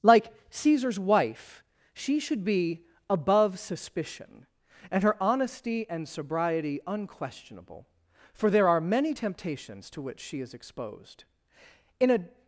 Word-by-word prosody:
Like 225 0 +8 0.2
"Caesar's 260 -8 +2
wife," 190 - +1 0.3
she 285 +2 -1
should 295 - -3
be 170 -4 0 0.2
"above 195 +2 +4
suspicion," - - -9 0.4
and 190 +1 +1
her 210 -1 +3
honesty 235 0 0
and 165 -3 -7
sobriety 160 -1 -2
unquestionable; 200 0 -10 0.5
for 215 - +2
there 205 -2 +6
are 170 -1 +5
many 250 - +1
temptations 165 - -7
to 150 - -11
which 130 -3 -10
she 145 - -8
is 130 -2 -10
exposed. - - -13 0.7
In 255 0 +5
a 215 -8 +1
200 Hz, 125 wpm, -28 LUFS, 165-230 Hz, 0.7 s, Like